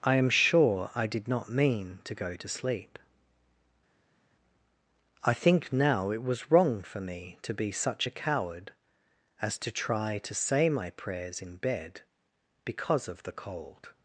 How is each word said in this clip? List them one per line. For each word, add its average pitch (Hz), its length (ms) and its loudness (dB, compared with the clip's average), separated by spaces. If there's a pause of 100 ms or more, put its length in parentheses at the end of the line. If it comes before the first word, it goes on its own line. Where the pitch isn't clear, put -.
I 131 120 4
am 127 160 4
sure 110 640 4
I 117 100 0
did 107 220 -4
not 123 240 -2
mean 113 540 0
to 117 100 -8
go 90 200 -4
to - 120 -12
sleep. - 500 -6 (2250)
I 120 100 4
think 175 380 4
now 127 380 4
it 110 120 -2
was 127 300 0
wrong 151 300 6
for - 180 -10
me 90 420 -8
to - 100 -6
be 104 200 -2
such - 340 -4
a 123 60 -2
coward 98 640 -4 (680)
as 107 200 -2
to 113 120 -6
try 107 460 -2
to - 160 -10
say 143 340 2
my 110 220 -2
prayers 90 500 -8
in 90 180 -12
bed 95 440 -6 (640)
because - 420 -2
of 90 160 -12
the 90 100 -10
cold. 82 580 -12 (140)